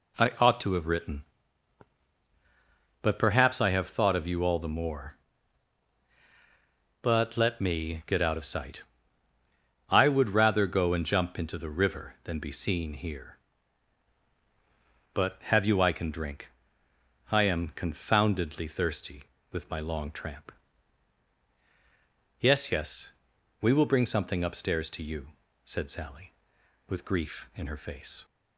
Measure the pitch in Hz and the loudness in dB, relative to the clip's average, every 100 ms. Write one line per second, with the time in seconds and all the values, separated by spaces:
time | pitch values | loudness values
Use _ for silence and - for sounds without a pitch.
0 | _ - 117 - 120 120 104 90 80 85 | _ 0 0 6 4 4 0 0 0 -2
1 | - 73 - _ _ _ _ _ - _ | -2 -10 -10 _ _ _ _ _ -20 _
2 | _ _ _ _ _ _ _ _ _ _ | _ _ _ _ _ _ _ _ _ _
3 | 107 101 110 113 127 - 107 92 90 - | -2 2 4 6 4 4 2 2 -2 0
4 | 104 90 80 87 87 85 80 80 82 73 | 2 2 -2 0 0 0 -2 -4 -4 -6
5 | 69 - _ _ _ _ _ _ _ _ | -12 -18 _ _ _ _ _ _ _ _
6 | _ _ _ _ _ _ _ _ _ _ | _ _ _ _ _ _ _ _ _ _
7 | 123 113 117 117 113 - 95 82 80 80 | 2 2 2 2 0 2 -2 -2 -4 -8
8 | - 90 82 80 - 78 71 - - _ | -2 0 0 -2 -4 -8 -8 -14 -18 _
9 | _ _ _ _ _ _ _ _ _ 98 | _ _ _ _ _ _ _ _ _ 4
10 | 143 135 117 101 110 104 98 98 87 87 | 6 4 2 4 4 4 2 2 2 0
11 | 82 98 87 - 80 82 80 78 98 71 | 0 0 0 -4 -6 -6 -6 0 0 0
12 | - - - 80 73 - - 87 80 73 | -14 -14 -8 -6 -6 -4 -2 -2 -4 -6
13 | 82 71 64 - _ _ _ _ _ _ | -8 -8 -14 -20 _ _ _ _ _ _
14 | _ _ _ _ _ _ _ _ _ _ | _ _ _ _ _ _ _ _ _ _
15 | _ - 92 - - 107 101 98 90 85 | _ -2 -2 -4 2 2 4 4 2 2
16 | 82 78 76 69 - _ _ _ _ _ | -6 -4 -8 -8 -18 _ _ _ _ _
17 | _ _ _ 107 101 87 82 - 87 - | _ _ _ 2 2 0 -4 -4 -6 -6
18 | - 107 107 92 82 - 82 - 85 - | 2 4 4 2 -2 -6 -8 -2 -2 -2
19 | - 69 - _ _ 85 - 80 78 80 | -10 -14 -20 _ _ -10 -6 -6 -4 -4
20 | 76 - 82 73 - - _ _ _ _ | -6 -8 -10 -12 -18 -20 _ _ _ _
21 | _ _ _ _ _ _ _ _ _ _ | _ _ _ _ _ _ _ _ _ _
22 | _ _ _ _ 123 139 - 78 78 - | _ _ _ _ 4 4 2 -2 -4 -10
23 | - _ _ _ _ _ 110 139 147 131 | -14 _ _ _ _ _ 2 4 4 2
24 | 123 107 90 90 87 - - 82 80 - | 2 0 -2 -2 -2 -4 -2 -2 -4 -8
25 | 78 78 69 _ _ _ - - 73 - | -8 -8 -10 _ _ _ -8 -6 -6 -8
26 | 73 71 92 _ _ _ _ _ _ 92 | -10 -14 -20 _ _ _ _ _ _ -8
27 | - 92 76 - - - 73 73 - 69 | -2 -2 -2 -10 -16 -10 -8 -8 -10 -12
28 | - - - _ _ | -12 -14 -16 _ _